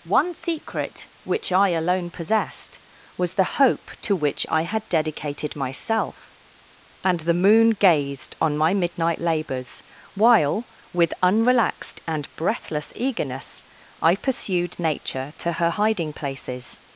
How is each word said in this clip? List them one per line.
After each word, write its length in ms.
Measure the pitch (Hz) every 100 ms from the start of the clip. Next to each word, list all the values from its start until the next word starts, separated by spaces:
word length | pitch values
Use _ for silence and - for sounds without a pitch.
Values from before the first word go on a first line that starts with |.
One 300 | 165 214 349
secret 720 | 330 - 320 - 165 139 - - -
which 280 | 180 180 -
I 180 | 180 196
alone 400 | 165 165 185 175
possessed 720 | - 165 214 147 - - - - - - -
was 180 | 175
the 80 | -
hope 480 | 180 - 269 151 - -
to 140 | -
which 300 | 185 147 - -
I 140 | 160
had 260 | 170 220 -
dedicated 680 | 160 156 - 147 143 151
myself; 800 | 147 131 135 - 220 139 - - - - - - - - -
and 180 | 190 175
the 120 | 160
moon 360 | 170 190 226 226
gazed 640 | 214 190 156 139 139 - -
on 160 | 156 147
my 160 | 156
midnight 480 | 196 175 - 165 -
labours, 600 | 170 160 151 131 127 - - - -
while, 540 | 196 226 214 147 190 240 - -
with 220 | 175 165 -
unrelaxed 760 | 180 214 226 254 185 - - - -
and 280 | 156 143
breathless 560 | - 170 233 - 151 -
eagerness, 680 | - 262 226 139 131 - - - - - -
I 140 | 160
pursued 640 | 190 - 247 - 180 175 -
nature 520 | 170 151 - 131 139 -
to 160 | 170
her 160 | 165 170
hiding 440 | 170 214 208 156
places. 680 | - 143 135 - 127 - - -